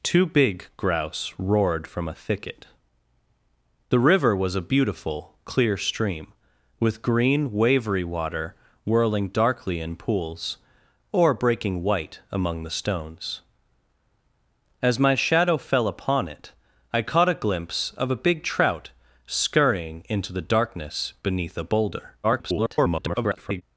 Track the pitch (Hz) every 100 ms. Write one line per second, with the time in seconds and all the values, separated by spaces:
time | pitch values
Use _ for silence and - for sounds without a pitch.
0 | - 170 185 147 127 90 - - 95 82
1 | 76 - - - 95 107 95 82 80 -
2 | 82 76 - 101 - - - _ _ _
3 | _ _ _ _ _ _ _ _ _ 123
4 | 131 190 131 98 92 92 85 135 120 90
5 | - 76 - _ - - 117 98 - -
6 | 107 80 76 _ _ _ _ _ 113 -
7 | - 117 123 143 143 104 113 135 110 95
8 | 87 85 80 80 82 - _ _ - 113
9 | 113 104 101 113 117 123 - 85 80 82
10 | - 104 82 82 - - _ _ _ _
11 | _ 190 165 120 123 117 104 90 92 95
12 | 78 - _ 98 90 82 80 - - 90
13 | 78 80 - - _ _ _ _ _ _
14 | _ _ _ _ _ _ _ _ 123 123
15 | 135 131 - 165 175 160 - 131 110 -
16 | - 139 85 76 - _ _ _ _ 117
17 | 113 165 175 170 107 90 82 - - -
18 | 127 127 175 165 - - 147 82 - _
19 | _ _ - - - 156 139 98 80 80
20 | - 104 92 90 82 110 117 85 73 -
21 | - - 98 92 85 - 80 107 107 -
22 | - _ 110 - - 85 - - 123 80
23 | - - 113 98 - 95 _